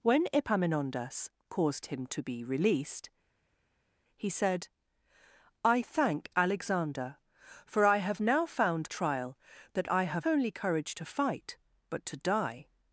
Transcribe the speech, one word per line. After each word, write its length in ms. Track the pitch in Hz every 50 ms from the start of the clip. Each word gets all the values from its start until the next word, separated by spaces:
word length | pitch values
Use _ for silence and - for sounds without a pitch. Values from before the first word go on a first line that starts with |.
| -
When 220 | 226 240 302 349 - -
Epaminondas 960 | 196 - - 220 190 175 170 160 151 143 135 127 127 120 123 - - - - _ _ _ _
caused 380 | - 190 170 147 139 - -
him 200 | - 147 131 127
to 160 | - - - 143
be 200 | 135 123 120 117
released, 680 | 123 131 135 175 226 196 131 143 - - - - - _ _ _ _ _ _ _ _ _ _ _ _ _ _ _ _ _ _ _ _ _
he 140 | _ - 202
said: 400 | - - 208 190 185 175 - - _ _ _ _ _ _ _ _ _ _ _ _ - _ _ _ _ _ -
I 180 | 226 233 247 233
thank 460 | - - 311 294 202 151 151 - - _
Alexander, 800 | 185 180 180 202 180 - - 196 180 165 151 135 139 127 127 139 _ _ _ _ _ - - - - -
for 200 | - - 214 208
I 120 | 202 202
have 240 | 208 180 196 208 -
now 260 | 208 220 254 311 339
found 420 | - - - 226 180 165 160 156
trial 520 | - - - 180 151 143 131 127 127 123 _ _ - - - - _ _
that 180 | 190 185 -
I 120 | - 185 185
have 220 | 165 147 175 -
only 240 | 320 320 285 254 220
courage 460 | - - - 190 165 160 151 - -
to 100 | - 165
fight, 540 | - - - 277 254 156 - _ - - _ _ _ _ _ _
but 160 | _ 165 170 _
to 120 | - -
die. 500 | 135 - 180 202 220 185 120 117 123 139 _ _ _ _ _